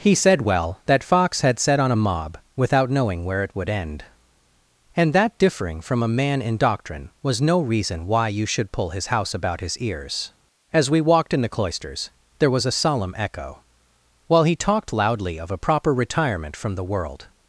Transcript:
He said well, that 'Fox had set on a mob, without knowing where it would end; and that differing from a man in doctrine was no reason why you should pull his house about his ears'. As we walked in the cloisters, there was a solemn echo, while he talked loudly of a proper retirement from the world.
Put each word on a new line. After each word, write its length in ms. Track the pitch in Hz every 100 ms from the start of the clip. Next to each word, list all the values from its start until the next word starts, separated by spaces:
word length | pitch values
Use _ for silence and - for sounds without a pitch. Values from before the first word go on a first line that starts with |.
He 140 | 208
said 260 | 190 190 180
well, 380 | 104 90 82 98 -
that 160 | 139
'Fox 380 | - 180 180 -
had 180 | - 117
set 200 | - 143
on 120 | 131
a 40 |
mob, 440 | 117 104 85 78 - _
without 340 | - 127 135 131
knowing 340 | 135 117 87
where 200 | 87 95
it 120 | 98
would 140 | 98 90
end; 340 | 104 82 73 - _ _ _ _ _ _ _ _ -
and 160 | 165
that 260 | 170 220 _
differing 440 | 190 - 90 80
from 200 | - 123
a 60 | 117
man 340 | 117 143 139
in 140 | 113 113
doctrine 540 | 127 104 - 80 - _
was 200 | 139 110
no 180 | 151 175
reason 480 | 131 113 101 82 85
why 220 | 113 113
you 160 | 104 107
should 260 | - 107
pull 200 | - 90
his 160 | 95 -
house 260 | 113 -
about 260 | 95 90 85
his 180 | 87 -
ears'. 520 | 120 80 69 - - _ _ _ _
As 180 | 160 135
we 120 | 160
walked 320 | 156 165 -
in 80 | 139
the 80 | 117
cloisters, 640 | - 95 - 73 67 - _ _ _
there 120 | 147
was 160 | 127 123
a 60 |
solemn 420 | - 165 139 92 92
echo, 440 | 104 - 67 - _ _ _ _ _ _ _
while 160 | 165
he 120 | 160 170
talked 380 | - 208 -
loudly 440 | 110 104 117 90 80
of 140 | 85
a 60 | 95
proper 360 | - 151 160
retirement 600 | 127 120 - 147 92 76 -
from 200 | 110 95
the 80 |
world. 440 | 92 101 78 69 - _